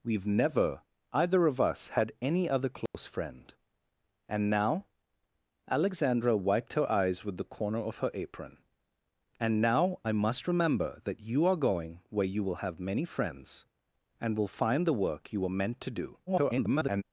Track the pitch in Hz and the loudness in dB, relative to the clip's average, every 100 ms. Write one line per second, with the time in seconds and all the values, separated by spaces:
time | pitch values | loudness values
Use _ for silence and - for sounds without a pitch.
0 | 120 107 101 104 147 123 87 71 _ _ | -2 -2 2 2 4 4 2 0 _ _
1 | _ 127 175 180 165 131 98 76 - - | _ 0 4 4 4 4 2 2 -2 0
2 | 113 - 135 175 180 135 127 - - - | 0 -2 -2 0 0 0 -2 -4 -8 -8
3 | - - 78 64 - - _ _ _ _ | -8 -6 -6 -8 -20 -20 _ _ _ _
4 | _ _ - 104 104 104 107 170 - _ | _ _ -6 -2 2 2 2 0 -6 _
5 | _ _ _ _ _ _ - 131 190 185 | _ _ _ _ _ _ -2 0 0 0
6 | 139 120 120 107 92 107 - - 135 107 | 2 2 2 2 2 0 0 -2 2 2
7 | 95 92 104 92 - - 104 113 107 - | 2 0 -6 -6 -8 -4 -2 -2 -4 -4
8 | 127 101 85 - 69 - _ _ _ _ | -4 -4 -8 -10 -14 -14 _ _ _ _
9 | _ _ _ _ 113 107 113 123 185 180 | _ _ _ _ 0 4 4 4 2 0
10 | 117 107 107 120 - 175 165 120 78 69 | -2 2 0 0 -2 0 2 0 -2 -4
11 | - 92 104 127 175 185 131 90 82 85 | -8 -6 -2 2 2 2 0 0 -4 -12
12 | _ 104 98 101 95 87 98 85 92 104 | _ -2 0 0 -2 -2 -4 -4 -4 -2
13 | 170 - 98 69 67 - - _ _ _ | -2 -2 -4 -4 -10 -10 -12 _ _ _
14 | _ _ 113 107 101 - 117 135 170 120 | _ _ -4 0 -2 0 0 2 2 0
15 | 92 76 - 104 92 95 101 123 - 113 | 0 -2 -6 -2 -2 0 -2 -4 -6 -6
16 | 80 - - 185 143 123 101 143 139 101 | -8 -10 -4 0 0 0 0 0 0 -2
17 | - | -2